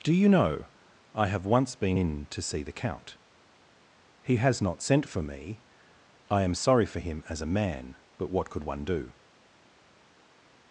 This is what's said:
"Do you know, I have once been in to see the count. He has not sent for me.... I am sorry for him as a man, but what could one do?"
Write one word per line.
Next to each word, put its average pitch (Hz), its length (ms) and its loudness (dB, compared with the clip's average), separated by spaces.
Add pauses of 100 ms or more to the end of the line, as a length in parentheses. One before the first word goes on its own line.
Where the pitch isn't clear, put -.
"Do 151 100 2
you 196 160 6
know, 113 360 4 (480)
I 107 140 2
have 92 180 -2
once 123 300 2
been 95 240 2
in 76 300 0
to - 140 -10
see - 220 -6
the 71 80 -10
count. - 460 -8 (1040)
He 127 160 2
has 123 240 2
not 90 200 -2
sent 139 260 2
for - 180 -6
me.... 73 380 -10 (680)
I 101 140 2
am 90 120 0
sorry 123 300 4
for - 140 -8
him 78 300 -8
as 78 120 -8
a 78 40 -6
man, 78 520 -4 (200)
but 92 120 -6
what 90 200 -2
could - 140 -8
one 73 220 -6
do?" 76 280 -4 (1600)